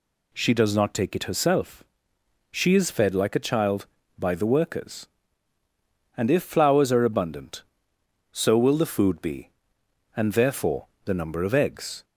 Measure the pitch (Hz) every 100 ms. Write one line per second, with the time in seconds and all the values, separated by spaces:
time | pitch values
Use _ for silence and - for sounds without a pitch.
0 | _ _ _ - - 117 107 104 104 -
1 | 95 95 - 92 170 175 104 - _ _
2 | _ _ _ _ _ - 180 190 180 -
3 | 101 92 101 - - 117 104 101 - _
4 | _ - 92 87 104 139 165 - - -
5 | - _ _ _ _ _ _ _ _ _
6 | _ - 113 175 - 170 147 143 135 123
7 | 120 107 85 73 67 - _ _ _ _
8 | _ _ _ - - 113 127 151 160 -
9 | 98 85 82 67 - _ _ _ _ _
10 | _ - 107 110 131 - 90 65 - _
11 | - 92 80 80 95 131 127 71 - -
12 | _